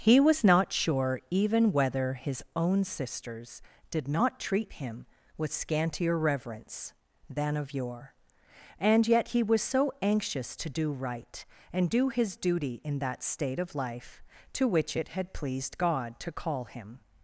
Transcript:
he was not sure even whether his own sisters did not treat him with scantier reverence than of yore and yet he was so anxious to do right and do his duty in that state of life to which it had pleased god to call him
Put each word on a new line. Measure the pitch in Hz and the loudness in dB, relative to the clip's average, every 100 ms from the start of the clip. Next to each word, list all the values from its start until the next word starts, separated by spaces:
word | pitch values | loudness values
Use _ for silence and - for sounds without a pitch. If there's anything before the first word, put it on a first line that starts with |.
he | 220 254 | 8 8
was | 294 302 | 8 6
not | 196 180 190 | 6 6 4
sure | - - 135 131 131 _ | -2 0 0 0 -2 _
even | 185 208 226 226 | 0 2 4 4
whether | 143 135 131 131 | 4 2 2 -2
his | 131 151 131 - | -2 -4 -6 -6
own | 165 170 196 | -2 0 0
sisters | 190 - 135 - - 113 117 - - _ _ | 0 -4 -6 -8 -10 -12 -12 -14 -16 _ _
did | 165 131 | -6 -2
not | 156 247 - | 0 0 0
treat | - 202 220 | -2 -2 -2
him | - 127 113 123 _ _ - | -8 -8 -8 -16 _ _ -6
with | 156 | -4
scantier | - - 151 160 - 170 170 | -4 -2 -2 -2 0 0 2
reverence | 156 139 120 107 - - - _ _ _ - | 0 0 -6 -12 -10 -10 -10 _ _ _ -10
than | 131 147 | -4 -2
of | 151 139 | -4 -4
yore | 139 123 120 135 _ _ _ _ - - - | -6 -6 -8 -16 _ _ _ _ -20 -20 -2
and | 208 226 226 | 4 4 6
yet | 233 233 | 4 4
he | 240 | 0
was | 214 220 | 2 2
so | - 262 285 - | 2 2 0 0
anxious | 202 214 - 139 120 | 0 0 0 -6 -6
to | - 160 | -6 -6
do | 143 156 | -2 -2
right | 135 127 120 - - - - - | -2 -6 -6 -10 -16 -18 -20 -6
and | 185 175 | 0 2
do | 233 269 | 2 2
his | 247 220 - | 0 -2 0
duty | 185 175 143 120 151 | 0 0 -2 -6 -4
in | 143 | -2
that | 131 127 | -2 -4
state | - - 139 131 | -6 -2 -4 -2
of | 180 143 | -4 -4
life | 127 120 - - - - - | -4 -6 -12 -20 -20 -20 -14
to | - 262 | -2 2
which | 175 151 165 | 2 2 -4
it | 160 | -4
had | 190 180 | -6 -4
pleased | - 139 131 135 - | -4 -4 -4 -6 -2
god | 175 143 120 120 | 0 0 -4 -8
to | - | -10
call | - 175 139 | -6 -4 -4
him | 120 123 104 123 _ _ | -6 -12 -14 -16 _ _